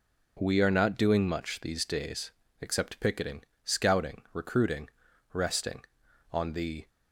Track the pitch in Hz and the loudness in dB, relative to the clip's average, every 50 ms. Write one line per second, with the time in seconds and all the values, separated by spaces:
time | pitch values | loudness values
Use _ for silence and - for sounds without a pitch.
0 | _ _ _ _ _ _ _ - 92 95 95 98 98 98 95 92 98 107 98 - | _ _ _ _ _ _ _ -2 0 2 4 4 4 6 6 4 4 4 2 2
1 | 107 104 104 101 98 92 82 73 - - - - - 85 82 82 - - 85 76 | 4 4 6 4 4 2 -2 -4 -4 -8 -10 -8 -6 -8 -4 -4 -4 -4 -4 -4
2 | 73 - - - - - _ _ _ _ _ _ - - - - 76 - - _ | -4 -6 -8 -10 -10 -12 _ _ _ _ _ _ -10 -4 -4 -4 -4 -4 -6 _
3 | - 107 - - 87 82 71 - - _ _ _ _ - - - - 98 95 95 | -2 -2 -2 -2 -8 -8 -8 -12 -16 _ _ _ _ -6 -4 2 4 4 4 4
4 | 80 - - - _ - _ 85 - - - 123 120 - 78 71 76 - _ _ | 0 -4 -12 -14 _ -10 _ -8 -8 0 2 2 2 2 0 -6 -8 -14 _ _
5 | _ _ _ _ _ _ - 90 90 - - - - - - - - _ _ _ | _ _ _ _ _ _ -2 -2 -2 0 -2 -4 -4 -6 -10 -10 -18 _ _ _
6 | _ _ _ _ _ _ - 85 82 82 78 85 85 82 80 80 - _ _ _ | _ _ _ _ _ _ -4 -2 -2 -2 -2 -4 -4 -4 -6 -8 -12 _ _ _
7 | _ _ | _ _